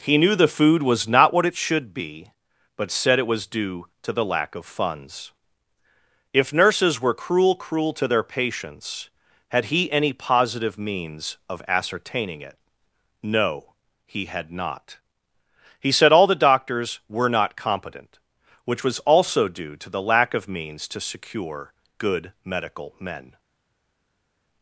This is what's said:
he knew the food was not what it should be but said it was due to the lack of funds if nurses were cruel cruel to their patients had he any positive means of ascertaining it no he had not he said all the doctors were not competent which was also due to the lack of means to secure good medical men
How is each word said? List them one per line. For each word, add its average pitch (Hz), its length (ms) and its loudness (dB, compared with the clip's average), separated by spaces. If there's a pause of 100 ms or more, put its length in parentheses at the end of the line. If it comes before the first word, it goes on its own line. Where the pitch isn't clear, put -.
he 147 160 4
knew 185 180 4
the 170 120 4
food 156 340 4
was 120 260 0
not 127 240 6
what 175 140 0
it 170 100 -4
should 139 380 -4
be 78 380 -12 (440)
but 104 140 -6
said 127 300 2
it 123 80 -2
was 113 180 -2
due 95 400 -6 (160)
to - 100 -8
the 113 140 -2
lack 82 300 -4
of 87 100 -12
funds 78 640 -8 (1000)
if 135 180 2
nurses 170 480 4
were 123 140 2
cruel 185 420 2
cruel 156 380 -4
to 135 140 -4
their 113 160 2
patients - 840 -8 (400)
had 123 160 0
he 160 260 0
any 147 200 2
positive 117 680 0
means 87 600 -8 (100)
of 87 200 -10
ascertaining 92 760 -6
it 69 160 -20 (640)
no 104 520 -2 (340)
he 98 180 -8
had 82 260 -10
not 87 460 -10 (800)
he 135 120 -2
said 147 200 8
all 175 160 8
the 190 80 2
doctors 131 720 0
were 120 220 -2
not 110 260 0
competent 95 640 -6 (480)
which 120 180 -4
was 123 160 -2
also 151 480 4
due 85 280 -10
to - 140 -18
the 98 120 -6
lack 113 320 2
of 110 140 -6
means 80 400 -10
to - 140 -10
secure 78 720 -10 (240)
good 90 320 -2 (120)
medical 82 560 -10
men 73 360 -12 (1300)